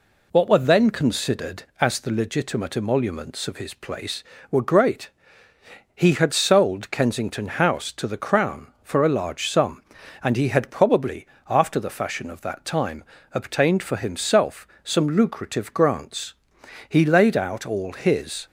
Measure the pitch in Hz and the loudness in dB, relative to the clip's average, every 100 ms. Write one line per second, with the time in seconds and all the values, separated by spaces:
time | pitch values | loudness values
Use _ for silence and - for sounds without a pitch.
0 | _ _ _ 175 190 190 127 180 233 - | _ _ _ 2 4 2 6 4 4 2
1 | 135 - - 113 85 92 - _ 131 - | 0 0 -4 -4 -6 -12 -18 _ -2 0
2 | 127 110 110 147 - 120 95 123 104 135 | -4 -2 -2 -4 -4 -6 -4 -4 0 0
3 | 113 80 80 - - - 98 - - - | 0 -6 -10 -10 -10 -10 -14 -14 -12 -10
4 | - - - - - 135 117 180 247 - | -10 -12 -14 -20 -2 -2 4 4 4 -2
5 | - _ _ - _ _ - - _ - | -14 _ _ -20 _ _ -20 -20 _ 2
6 | 175 143 160 - - 190 131 95 - - | 2 4 0 0 4 4 4 -2 -8 0
7 | 123 117 107 - 101 - 170 82 - - | 0 0 -6 -6 -8 0 0 0 -8 -8
8 | 113 107 - 208 156 76 76 _ - 143 | -8 -8 -2 0 0 -6 -18 _ -4 0
9 | 156 127 87 82 - 170 113 - _ - | 2 0 -4 -6 -2 0 0 -6 _ -20
10 | - - 131 117 139 135 113 - 160 160 | -20 -6 -2 0 2 0 -2 2 4 4
11 | 131 - - _ - 127 170 - 101 - | 0 -8 -14 _ 0 0 2 -2 -6 -8
12 | 98 - 85 82 - - - 160 104 78 | -8 -6 -10 -10 -10 -10 -4 -4 -4 -6
13 | - - _ 123 - - 147 185 - 104 | -16 -20 _ -8 -6 0 2 2 -2 -6
14 | 107 87 - 214 76 - - _ - 175 | -4 -6 2 2 2 -6 -20 _ -2 0
15 | 151 165 233 - - - 104 - 156 87 | 2 2 2 0 -6 -6 -6 0 2 2
16 | 73 - - _ _ _ - - - 156 | -8 -14 -14 _ _ _ -20 -20 0 2
17 | 156 170 220 156 92 104 120 104 95 - | 6 6 6 2 -4 -6 -6 -4 -4 -2
18 | 185 131 - - - | 0 0 -2 -12 -12